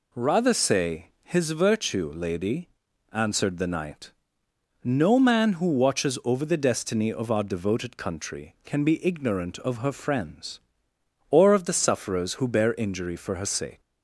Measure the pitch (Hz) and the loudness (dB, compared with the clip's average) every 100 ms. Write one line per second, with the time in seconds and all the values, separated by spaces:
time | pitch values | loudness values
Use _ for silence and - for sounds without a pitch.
0 | _ - 123 190 247 214 - 101 85 80 | _ -2 2 2 2 2 2 2 2 -4
1 | - _ _ 175 156 160 196 220 - 98 | -10 _ _ -2 -2 0 2 2 -2 -2
2 | 76 80 87 85 95 151 175 _ _ _ | -4 -4 -4 -2 -2 -4 -8 _ _ _
3 | _ 107 107 - 101 90 92 85 76 - | _ -4 -2 0 -2 -2 -4 -4 -6 -12
4 | - _ _ _ _ _ _ _ 127 131 | -20 _ _ _ _ _ _ _ -2 2
5 | 170 254 254 226 220 170 180 135 131 131 | 4 6 6 4 2 2 0 4 2 2
6 | 147 123 120 127 151 170 135 113 - 110 | -4 -2 -2 -2 0 2 2 0 -2 -2
7 | 110 - 113 107 104 95 95 120 123 - | -2 -4 -2 -2 -2 -2 0 -2 -4 -8
8 | - 80 - 73 78 _ - 147 147 160 | -8 -8 -10 -12 -14 _ -6 0 2 2
9 | 170 165 131 95 87 - - 120 139 - | -2 -2 -2 -2 -4 -6 -6 -4 -6 -4
10 | - 139 78 - - - _ _ _ _ | -2 -2 -4 -12 -16 -16 _ _ _ _
11 | _ _ _ 147 196 202 175 - - 101 | _ _ _ 6 8 6 2 0 0 0
12 | - 92 90 - 127 113 110 117 104 92 | -2 -2 -2 -4 0 2 2 0 -4 -4
13 | 87 85 - 90 101 - 67 - _ _ | -6 -6 -6 -6 -4 -4 -6 -12 _ _